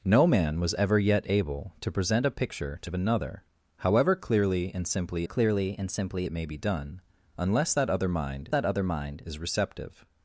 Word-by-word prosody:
No 110 Hz, -, +7 dB
man 85 Hz, -, +3 dB
was 85 Hz, -1 st, +1 dB
ever 100 Hz, +1 st, +3 dB
yet 105 Hz, -1 st, +2 dB
able 90 Hz, -4 st, -1 dB
to -, -, -3 dB
present 110 Hz, +7 st, +1 dB
a 140 Hz, -, +3 dB
picture 70 Hz, 0 st, -5 dB
to -, -, -9 dB
of 85 Hz, -, -8 dB
another, 105 Hz, +5 st, -1 dB, 0.3 s
however 115 Hz, -, +4 dB
clearly 100 Hz, -, 0 dB
and 90 Hz, -2 st, -4 dB
simply 90 Hz, -2 st, -2 dB
clearly 100 Hz, 0 st, 0 dB
and 95 Hz, -2 st, -4 dB
simply 95 Hz, -2 st, -3 dB
it 90 Hz, -, -4 dB
may 80 Hz, -1 st, -4 dB
be 75 Hz, -1 st, -9 dB
done, 90 Hz, -3 st, -4 dB, 0.4 s
unless 105 Hz, -, +2 dB
that 140 Hz, -2 st, +2 dB
other 95 Hz, 0 st, +1 dB
mind 70 Hz, -5 st, -4 dB
that -, -, +1 dB
other 100 Hz, -, +1 dB
mind 75 Hz, -5 st, -4 dB
is 80 Hz, -2 st, -8 dB
receptive. 85 Hz, +2 st, -4 dB
95 Hz, 195 wpm, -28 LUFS, 85-105 Hz, 0.4 s, No